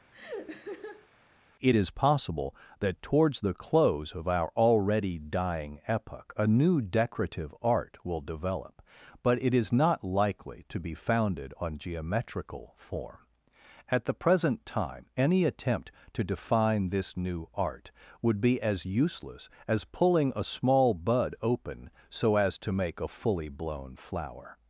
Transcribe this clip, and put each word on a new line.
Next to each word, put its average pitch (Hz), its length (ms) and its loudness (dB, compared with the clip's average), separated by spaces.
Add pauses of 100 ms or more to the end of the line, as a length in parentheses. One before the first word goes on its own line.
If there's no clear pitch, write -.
(1600)
It 127 160 6
is 101 160 4
possible 85 640 0 (260)
that 95 220 0
towards 151 380 2
the 95 140 0
close 87 600 2
of 82 140 -4
our 87 280 0
already 104 640 2
dying 78 720 -4
epoch - 480 -6
a 107 100 0
new 139 360 6
decorative 95 800 -2
art 117 420 0
will 85 160 -4
develop, 82 600 -6 (400)
but 123 200 2
it 127 120 2
is 117 180 4
not 151 320 2
likely 95 640 -2
to - 100 -6
be 82 160 -6
founded 95 640 -2
on 80 200 -4
geometrical 82 960 -6
form. 67 420 -10 (680)
At 127 160 0
the 127 100 -2
present 165 520 2
time 65 400 -4 (100)
any 170 300 4
attempt - 460 -2 (200)
to 110 120 -2
define 104 680 2
this 98 260 -2
new 90 380 -4
art 78 360 -4 (300)
would 110 220 2
be 123 180 4
as 104 240 -2
useless 95 640 -2 (180)
as 110 200 0
pulling 170 500 2
a 104 80 -2
small 131 480 2
bud 90 480 -2
open 73 500 -4 (200)
so 107 260 2
as 98 220 2
to - 140 -4
make 92 280 -2
a 80 80 -4
fully 87 400 -2
blown 71 480 -8
flower. 71 640 -10 (120)